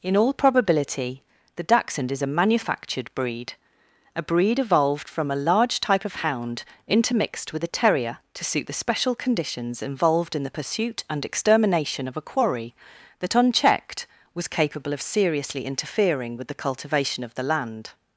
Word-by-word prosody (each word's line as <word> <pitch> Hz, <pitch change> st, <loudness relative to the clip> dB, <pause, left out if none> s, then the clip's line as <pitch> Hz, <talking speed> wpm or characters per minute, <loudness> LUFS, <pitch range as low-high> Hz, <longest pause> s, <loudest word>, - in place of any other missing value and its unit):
In 190 Hz, +2 st, +1 dB
all 235 Hz, +6 st, +4 dB
probability 155 Hz, -, +2 dB, 0.3 s
the 175 Hz, -, -5 dB
Dachshund 160 Hz, -, +2 dB
is 135 Hz, +1 st, -3 dB
a 140 Hz, 0 st, -2 dB
manufactured 180 Hz, -, 0 dB
breed 120 Hz, -2 st, -4 dB, 0.6 s
a 165 Hz, -, -3 dB
breed 180 Hz, -, +2 dB
evolved 150 Hz, -, +2 dB
from 155 Hz, -3 st, -3 dB
a 140 Hz, -, -1 dB
large 180 Hz, -, +3 dB
type 195 Hz, -1 st, +2 dB
of 185 Hz, -5 st, -5 dB
hound 120 Hz, -6 st, -3 dB, 0.2 s
intermixed 230 Hz, +1 st, +1 dB
with 155 Hz, +2 st, -3 dB
a 170 Hz, -, -12 dB
terrier 130 Hz, -, +2 dB
to -, -, -6 dB
suit -, -, -1 dB
the -, -, -5 dB
special 255 Hz, -1 st, +1 dB
conditions 130 Hz, -, -3 dB
involved 165 Hz, +4 st, +1 dB
in 145 Hz, -, -2 dB
the 135 Hz, +4 st, -8 dB
pursuit 225 Hz, -, -4 dB
and 150 Hz, -2 st, -3 dB
extermination 185 Hz, -11 st, +2 dB
of 130 Hz, -, -10 dB
a 155 Hz, -, -5 dB
quarry 125 Hz, -, -1 dB, 0.4 s
that, 180 Hz, -, -2 dB
unchecked, 245 Hz, 0 st, +4 dB, 0.3 s
was 175 Hz, -, -4 dB
capable 150 Hz, -2 st, -1 dB
of 140 Hz, -, -6 dB
seriously 150 Hz, -10 st, -1 dB
interfering 135 Hz, -, -1 dB
with 130 Hz, -, -10 dB
the 145 Hz, -, -9 dB
cultivation 140 Hz, -1 st, -1 dB
of 120 Hz, -1 st, -11 dB
the 130 Hz, -, -5 dB
land. 125 Hz, -7 st, -3 dB
155 Hz, 160 wpm, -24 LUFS, 135-205 Hz, 0.6 s, all